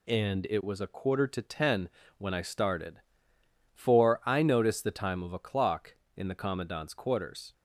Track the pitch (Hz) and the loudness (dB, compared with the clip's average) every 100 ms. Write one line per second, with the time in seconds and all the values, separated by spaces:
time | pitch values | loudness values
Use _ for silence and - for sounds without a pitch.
0 | - 113 104 95 90 107 95 98 98 - | 0 0 2 -2 0 -2 -2 -6 -8 -4
1 | 135 135 135 - - - 151 107 90 _ | 0 2 0 -2 -10 -2 0 0 -4 _
2 | - _ 98 92 85 - 101 87 82 90 | -20 _ -4 -4 -6 -2 -2 -2 -6 -14
3 | _ _ _ _ _ _ _ _ - 120 | _ _ _ _ _ _ _ _ 6 8
4 | 113 117 - 139 156 120 110 107 104 - | 8 4 0 2 4 4 4 0 -4 -4
5 | 98 90 90 90 - 135 117 80 - _ | -4 -4 -6 -10 -6 0 0 0 -8 _
6 | _ - 98 90 98 92 85 82 78 - | _ -8 -8 -4 -4 -4 -4 -6 -8 -8
7 | 127 117 80 - - _ | -2 -2 -4 -12 -18 _